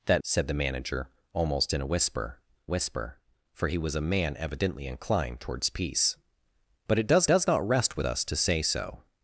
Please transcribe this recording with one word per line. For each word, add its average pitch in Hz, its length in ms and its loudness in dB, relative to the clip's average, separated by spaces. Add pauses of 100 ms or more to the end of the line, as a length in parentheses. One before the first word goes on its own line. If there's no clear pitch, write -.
"That," 87 180 4
said - 240 0
the 71 80 -2
manager 65 540 -2 (240)
almost 76 420 0
in 73 60 0
a 69 60 -2
whisper 65 540 -2 (260)
whisper, 60 520 -4 (340)
for 78 160 -2
he 87 80 0
was 78 180 -2
a 78 60 0
man 82 360 0
evidently 73 500 -2
inclined 65 520 -2
towards - 300 -4
peace; - 480 -2 (720)
"but 110 120 4
it 107 80 0
does 170 220 6
does 175 220 4
not 101 200 2
rest 120 300 2
with 67 100 0
us 62 200 -2
to - 100 -4
say 82 260 2
so. - 440 -4 (180)